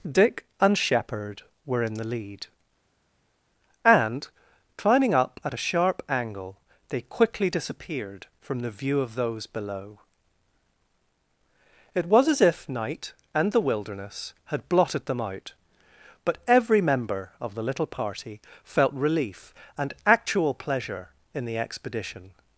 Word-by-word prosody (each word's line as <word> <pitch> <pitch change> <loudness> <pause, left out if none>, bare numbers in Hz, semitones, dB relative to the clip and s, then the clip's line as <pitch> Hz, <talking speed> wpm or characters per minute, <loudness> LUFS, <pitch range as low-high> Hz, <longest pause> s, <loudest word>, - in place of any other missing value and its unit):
Dick 195 - +4
and 195 +1 +6
Shepard 105 - -1 0.2
were 125 -5 -1
in 110 -1 -3
the 110 +1 -6
lead, 110 -4 -7 1.4
and, 120 +6 +6 0.5
climbing 240 +2 +4
up 130 -4 +2
at 150 - -4
a 120 - -4
sharp 180 +1 +2
angle, 105 -8 -4 0.3
they 130 -4 -4
quickly 205 - +1
disappeared 130 - -6
from 135 -3 -5
the 120 -1 -5
view 140 +6 -1
of 120 -4 -6
those 115 -3 -3
below. 100 -1 -9 1.9
It 180 -2 0
was 230 - +6
as 300 - +3
if 170 -3 +4
night 130 +4 -6 0.2
and 155 +7 +2
the 235 - +4
wilderness 100 - -4
had - - -6
blotted 180 -2 +3
them 130 -2 -3
out, 100 -4 -7 0.7
but 170 - 0
every 235 -3 +6
member 115 - -1
of 115 -4 -7
the 110 - -5
little 135 +6 -2
party 105 +1 -7 0.2
felt 135 -2 +2
relief 145 - -2 0.3
and 145 -1 -3
actual 200 -8 +4
pleasure 125 -9 -5 0.2
in 145 - -5
the 115 -1 -5
expedition. 95 -4 -7
130 Hz, 135 wpm, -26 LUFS, 110-170 Hz, 1.9 s, and